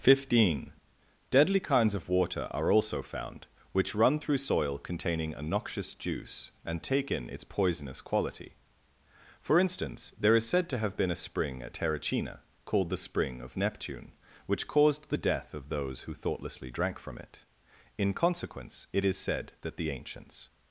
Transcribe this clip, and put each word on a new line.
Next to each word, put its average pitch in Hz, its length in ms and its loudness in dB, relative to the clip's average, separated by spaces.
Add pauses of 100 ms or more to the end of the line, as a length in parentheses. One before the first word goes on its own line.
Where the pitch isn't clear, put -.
Fifteen, 113 720 4 (560)
Deadly 160 300 4
kinds 117 340 2
of - 160 -4
water 87 400 2
are 78 220 0
also 98 320 2
found, - 420 -8 (260)
which 95 220 2
run 123 260 4
through 147 200 0
soil 73 400 0
containing 80 560 -2
a 69 80 -8
noxious 95 520 -4
juice, - 580 -6 (120)
and 85 180 -4
take 139 300 -2
in 65 160 -2
its - 160 -8
poisonous 76 560 0
quality: - 540 -4 (880)
for 160 180 4
instance, - 580 -2
there 110 200 6
is 113 100 2
said 180 220 2
to 123 80 -2
have 107 180 -2
been 92 160 2
a - 80 -2
spring 67 420 -2
at 58 140 -10
Terracina, 78 680 -2 (260)
called 92 240 2
the 90 80 0
spring 65 420 -2
of - 160 -10
Neptune, 95 560 -4 (320)
which - 220 0
caused 147 420 4
the 147 80 -2
death 82 380 -2
of 73 160 -10
those 69 320 -4
who 80 100 -8
thoughtlessly 71 560 -4
drank 87 300 -2
from 64 180 -12
it. - 280 -16 (520)
In 107 160 2
consequence, - 800 -4
it 95 100 2
is 95 140 2
said - 360 -2 (100)
that - 160 -6
the 78 100 0
ancients. - 600 -10 (200)